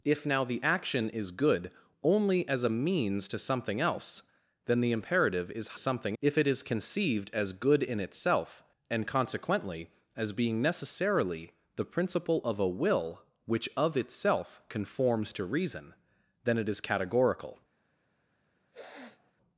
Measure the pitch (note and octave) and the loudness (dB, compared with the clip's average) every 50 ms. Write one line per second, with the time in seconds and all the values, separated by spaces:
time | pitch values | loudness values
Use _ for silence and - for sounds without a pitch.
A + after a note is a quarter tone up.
0 | _ D3 D3 C#3+ - D3 C#3 C3+ C3 A#2+ B2 - - D3+ E3+ F#3 - - - B2+ | _ 2 2 2 2 0 2 2 2 0 -2 0 2 0 0 0 -2 -2 0 0
1 | A2+ A2 A2 A2+ G#2 F#2 F2+ F#2+ C3+ D3+ A#2 F2 F2 F2+ - - _ _ _ _ | 0 0 -2 -4 -6 -6 -2 2 4 4 4 2 0 -8 -14 -18 _ _ _ _
2 | - D3+ F#3+ G#3+ G#3 G3 F#3 F3+ - - C#3 B2 B2 A2+ A2+ A2+ C3+ E3+ G3 E3 | 2 2 4 4 4 4 2 2 2 0 0 0 2 2 2 2 0 0 2 2
3 | A#2 G2 G2 G2+ G2 - - G#2 - - C3 B2 - - G2 A2+ D#3 E3+ G#2 F#2+ | 0 0 0 -2 -2 -4 -6 -6 -2 -2 -2 -2 0 -2 -2 0 0 -2 -2 -2
4 | - - - - - _ _ _ _ _ _ _ _ - A#2+ A#2+ A#2+ A#2+ A#2 A2+ | -6 -6 -8 -8 -12 _ _ _ _ _ _ _ _ 2 2 4 4 2 2 0
5 | - - F3 F#3 D#3 G#2+ F2+ F2+ F2 G2 A2 A2+ G#2+ - - - - C3+ B2+ A#2 | 0 0 2 2 2 2 2 0 -2 -4 -6 -8 -8 -8 -10 -4 -2 -2 -2 -2
6 | - G#2 G#2 - - C#3+ C#3+ D#3 C#3+ C#3 C3 - - - B2 A2 - - - G3+ | -2 -4 -4 2 0 2 4 4 2 2 2 0 -2 -2 -2 -2 -2 -2 -2 0
7 | G#3 D#3+ A#2 G#2 G2 - - A2 G#2+ F#2+ F#2 F#2+ A#2 C3+ D3 C#3+ C3 - B2 G#2 | 0 2 0 0 -2 -4 -4 -2 -2 -2 -4 0 4 4 4 4 4 -2 -2 -4
8 | F#2+ - - - - F3+ E3 G2 E2 - - - - _ _ _ _ _ A#2 A2+ | -4 -6 -6 -4 0 2 2 2 0 -4 -12 -20 -20 _ _ _ _ _ -2 -2
9 | G#2+ - - C3+ B2 - - G#2+ - - F#3 G#3 D#3 G2 E2+ E2 E2 - _ _ | -2 0 0 0 0 0 -4 -6 -2 0 -2 0 -2 -6 -8 -8 -10 -12 _ _
10 | _ _ _ - A2 G#2 G2 A2 A#2+ A2+ A2+ A2 B2 D#3+ F3 - D3 - - - | _ _ _ -4 -4 -2 0 0 0 0 2 2 0 0 0 -2 -6 -8 -4 -2
11 | F3+ G3+ G3+ E3 A2 F#2 E2+ D#2+ E2 - _ _ _ _ _ - G#2 - - E3 | 0 2 2 2 2 0 -2 -6 -8 -14 _ _ _ _ _ -6 -6 -4 -2 -2
12 | F3+ F#3 - F3 - - E3 D3+ - A#2 G#2+ G2+ G2+ F#2 F2+ G2+ D3 G#3 F#3+ G2+ | -2 0 -2 -4 0 0 0 0 0 -2 0 2 0 0 0 0 0 2 2 2
13 | E2 E2 E2+ - - _ _ _ _ - A2+ A2+ - - - B2+ D3 E3 D3+ C3+ | 0 -4 -8 -12 -20 _ _ _ _ 0 0 0 0 -4 0 0 0 2 2 0
14 | A2+ - - - - G3+ E3+ G2 F2 - - - _ _ - A2 G2+ - - - | -2 -2 -6 -2 0 2 2 2 -2 -6 -14 -20 _ _ -4 -4 -4 -4 -2 0
15 | C3 B2+ A#2 A2 G#2 - - - G2 F2 A#2+ D#3+ F#3+ D3 - D#2+ D2 - - _ | 2 2 2 2 -2 -4 -4 -6 -4 -2 0 -2 -2 -2 -6 -10 -14 -14 -20 _
16 | _ _ _ _ _ _ _ _ _ B2 A#2 A#2 G#2+ G#2 G#2 - - - A2 F#2+ | _ _ _ _ _ _ _ _ _ 2 2 2 2 0 -2 -4 -2 -2 0 0
17 | F#2+ F2+ A#2 B2 B2+ A#2 F#2 - - - - - _ _ _ _ _ _ _ _ | 0 2 2 4 4 4 2 0 -6 -14 -14 -16 _ _ _ _ _ _ _ _
18 | _ _ _ _ _ _ _ _ _ _ _ _ _ _ _ - - - - C#4 | _ _ _ _ _ _ _ _ _ _ _ _ _ _ _ -18 -18 -16 -16 -16
19 | B3+ A3+ G#3 _ _ _ _ _ _ _ _ | -18 -18 -20 _ _ _ _ _ _ _ _